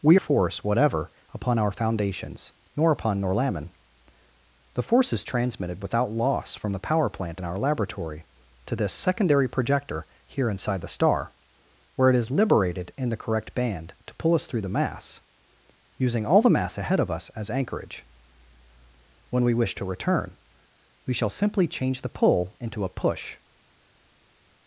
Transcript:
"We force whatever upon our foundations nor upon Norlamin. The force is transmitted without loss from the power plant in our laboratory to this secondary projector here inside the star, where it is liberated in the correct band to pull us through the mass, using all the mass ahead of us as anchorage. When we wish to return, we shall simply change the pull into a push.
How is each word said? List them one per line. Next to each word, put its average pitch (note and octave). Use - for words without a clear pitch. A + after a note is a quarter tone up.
"We D#3+
force A2+
whatever G#2
upon A#2+
our G#2+
foundations G#2+
nor D#3+
upon G#2
Norlamin. G2
The B2
force B3
is G#2+
transmitted G#2
without A2+
loss A2+
from G#2
the F#2+
power D#3
plant F2
in F#2
our F2
laboratory G2+
to -
this G2+
secondary D3+
projector C3+
here C3
inside G2
the E2+
star, A2
where C3
it B2+
is A2+
liberated A2
in B2+
the A2+
correct -
band F#2+
to -
pull E3+
us D#3+
through A#2
the F#2+
mass, G#2+
using A#2
all D#3+
the A#3
mass G2+
ahead B2+
of G#2
us E2
as G#2+
anchorage. -
When B2
we A#2+
wish A#2
to -
return, F#2
we B2+
shall A2+
simply G#3
change C3
the B2+
pull G2
into G#2+
a F#2
push. -